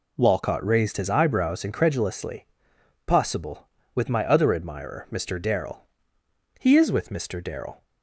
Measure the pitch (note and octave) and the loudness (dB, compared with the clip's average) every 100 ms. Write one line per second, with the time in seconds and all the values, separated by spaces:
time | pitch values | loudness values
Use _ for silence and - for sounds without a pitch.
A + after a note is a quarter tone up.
0 | _ - A#2 F#2 - F2 G2+ A2+ A2 - | _ 2 2 4 0 -2 0 2 0 -2
1 | F#2+ A2 E3 G#2+ E2 F2 G2+ - D#3+ C3+ | -2 0 2 0 -2 -4 -8 0 0 2
2 | G2+ - E2 - _ _ _ _ _ _ | -2 -2 -10 -10 _ _ _ _ _ _
3 | - E3+ - G#2 D#2+ C#2+ _ _ _ - | 0 0 0 -6 -8 -12 _ _ _ -4
4 | A#2+ A2+ F#2+ D3+ D3 E2+ E2 D2 C#2+ C2+ | 0 -2 4 4 4 0 -4 -10 -10 -12
5 | - F#2+ - F2+ G#2 G2+ C2 - _ _ | -8 -8 -6 -4 -2 -4 -4 -12 _ _
6 | _ _ _ _ _ _ B3+ D4 D#4 B2+ | _ _ _ _ _ _ 6 6 6 0
7 | - E2+ - F2+ F2 C#2+ - - _ _ | -2 -8 -6 -8 -6 -8 -10 -14 _ _